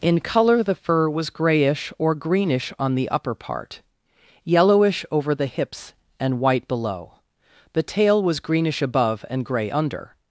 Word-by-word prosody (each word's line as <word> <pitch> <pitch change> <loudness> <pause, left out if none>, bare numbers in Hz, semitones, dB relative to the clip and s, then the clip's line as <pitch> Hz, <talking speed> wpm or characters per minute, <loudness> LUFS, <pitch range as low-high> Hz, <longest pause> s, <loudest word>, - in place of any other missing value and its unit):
In 170 0 +3
color 230 +4 +3
the 200 -2 0
fur 165 -3 +1
was 155 0 -3
grayish 155 -3 +1
or 160 +1 +1
greenish 160 -4 -1
on 135 -1 0
the 130 0 -1
upper - - -3
part, - - -10 0.6
yellowish 195 +3 +4
over 150 -1 0
the 140 0 -2
hips 130 - -7 0.3
and 130 -2 -1
white 130 -2 +1
below. 110 -9 -5 0.6
The 160 - 0
tail 210 +2 +3
was 170 -5 0
greenish 160 -1 -1
above 120 -5 0
and 130 0 -4
gray 115 -5 -3
under. 150 +1 -4
155 Hz, 155 wpm, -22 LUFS, 130-170 Hz, 0.6 s, yellowish